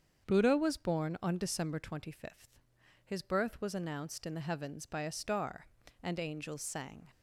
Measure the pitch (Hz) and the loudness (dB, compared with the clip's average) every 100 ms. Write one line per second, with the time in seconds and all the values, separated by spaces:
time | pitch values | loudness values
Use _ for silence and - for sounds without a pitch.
0 | _ _ - 196 233 285 311 285 - 165 | _ _ 4 6 8 6 4 2 2 2
1 | 156 170 185 175 190 - 160 156 - 151 | 2 0 0 2 0 0 -2 -2 -4 -8
2 | - - - - - - _ _ - - | -8 -10 -12 -14 -20 -20 _ _ -20 -20
3 | _ 196 - 190 226 - 208 190 170 147 | _ -6 2 2 2 0 -4 -2 -2 -4
4 | 160 - 170 160 151 160 143 147 - 156 | -4 -6 -6 -4 -2 -2 -2 -8 -6 -4
5 | 151 - - 208 156 - - - - _ | -2 -4 -2 0 0 -6 -16 -20 -20 _
6 | 175 175 165 151 151 151 - 156 135 - | -4 -2 -2 -4 -6 -6 -6 -6 -8 -12
7 | - _ | -20 _